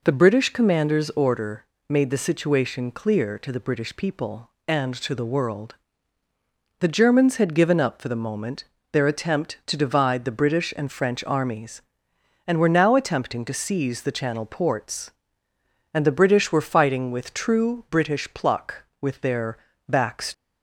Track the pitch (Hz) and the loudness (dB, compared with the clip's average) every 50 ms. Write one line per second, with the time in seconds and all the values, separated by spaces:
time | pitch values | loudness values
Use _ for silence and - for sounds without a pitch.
0 | _ - 143 127 170 190 220 262 262 - - - 233 202 170 160 151 151 151 151 | _ 0 4 6 6 6 6 6 0 0 0 2 4 4 4 4 2 2 2 0
1 | 151 147 - 147 143 131 120 110 110 107 107 107 _ _ _ _ _ _ 143 147 | 0 -2 0 0 2 2 2 0 -4 -8 -8 -12 _ _ _ _ _ _ 0 0
2 | 143 127 139 131 - - 165 - - 151 147 135 127 - - 131 123 123 - - | 2 2 -2 -4 -2 -4 -4 -2 0 2 2 2 2 0 -4 -6 -6 -6 -8 -4
3 | - 214 214 180 117 104 104 113 - 143 123 123 - - 123 110 113 - - - | 0 0 2 2 0 -2 -4 -8 -8 -6 -8 -6 -4 -4 -4 -4 -6 -10 -8 -6
4 | - 196 - - 131 107 104 113 117 _ _ _ _ - 160 151 135 127 123 120 | -6 -6 -4 -4 -8 -8 -8 -12 -16 _ _ _ _ -2 -2 -2 -2 -4 -6 -8
5 | - - 143 117 120 113 127 143 127 117 107 101 107 113 - _ _ _ _ _ | -6 -6 -6 -6 -4 -4 -2 -2 -2 -2 -6 -8 -12 -16 -18 _ _ _ _ _
6 | _ _ _ _ _ _ _ _ _ _ _ _ _ _ _ _ - 170 151 - | _ _ _ _ _ _ _ _ _ _ _ _ _ _ _ _ -2 -2 2 4
7 | 226 240 247 254 262 262 - - 214 170 151 160 170 160 180 170 139 110 - - | 4 6 6 6 6 4 4 2 -2 0 4 2 4 4 4 2 2 0 -2 -6
8 | - 120 120 117 113 113 107 104 107 117 139 - - _ _ _ _ _ - 151 | -8 -6 -6 -4 -4 -6 -6 -6 -8 -8 -8 -10 -14 _ _ _ _ _ 0 2
9 | 143 143 147 - - 170 156 147 160 - - _ _ - - 143 147 123 135 143 | 2 2 0 -2 -2 -2 -2 -2 -2 -6 -12 _ _ -8 -2 -2 -2 2 2 2
10 | 139 127 127 127 120 131 113 110 143 147 151 170 170 - - - 147 131 - - | 2 2 0 -2 -4 -6 -2 0 0 0 2 0 -2 -4 -6 -6 -8 -8 -4 -4
11 | 143 123 120 - - - 135 135 131 127 113 107 113 113 - - _ _ _ _ | -4 -4 -4 -6 -6 -4 -4 -2 -2 -4 -6 -8 -12 -16 -18 -20 _ _ _ _
12 | _ _ _ _ _ _ _ _ _ - 170 160 170 165 170 175 185 214 247 269 | _ _ _ _ _ _ _ _ _ -2 0 2 4 4 6 6 6 6 4 2
13 | 262 - 170 135 123 - - 120 117 - 135 - - - 202 180 139 123 120 - | 2 0 -2 -2 -2 -4 -8 -8 -6 -6 -8 -8 -6 -4 -4 -2 -2 -2 -4 -4
14 | - 143 - - 139 127 113 113 113 - - - 185 160 113 107 - - - - | -6 -6 -6 -4 -4 -4 -4 -4 -8 -10 -6 -2 -2 0 0 -2 -6 -10 -12 -12
15 | - - _ _ _ _ _ _ _ _ _ _ _ _ _ _ _ _ - 160 | -12 -14 _ _ _ _ _ _ _ _ _ _ _ _ _ _ _ _ -4 2
16 | 147 151 131 151 190 190 202 202 - - - 156 147 - - 170 151 139 135 131 | 2 2 4 4 4 6 6 4 4 2 -2 -2 -2 2 2 4 4 4 0 -2
17 | 127 123 123 123 - - _ - - - 226 220 226 233 240 240 - _ - 165 | -4 -4 -6 -6 -8 -8 _ -6 -2 0 0 2 2 0 -4 -6 -8 _ 0 0
18 | 156 151 147 139 - - _ - - 147 110 - - - - - _ _ _ _ | 0 0 -2 -6 -6 -10 _ -2 0 0 0 0 -4 -12 -14 -14 _ _ _ _
19 | - 139 131 _ - 131 123 120 113 113 113 _ _ _ _ _ _ - 131 135 | -6 -6 -6 _ -4 -4 -2 -2 -4 -6 -8 _ _ _ _ _ _ 0 2 2
20 | 120 110 - - - - - _ _ _ _ _ | 2 0 -4 -10 -12 -12 -12 _ _ _ _ _